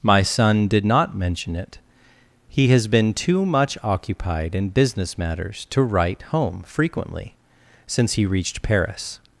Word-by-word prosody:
"My 100 -2 +6
son 105 +1 +3
did 105 0 +2
not 110 +1 +3
mention 90 -3 -4
it. 90 - -10 0.7
He 135 -2 +3
has 125 -3 +5
been 110 -1 +3
too 185 - +1
much 140 -6 +1
occupied 90 -4 -4
in 95 +1 -2
business 95 -6 0
matters 85 +4 -6
to 135 - +2
write 95 -7 0
home 135 - -2
frequently, 155 - -4 0.5
since 120 -3 +1
he 110 - +1
reached 95 -2 -2
Paris. - - -2
105 Hz, 145 wpm, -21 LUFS, 90-125 Hz, 0.7 s, My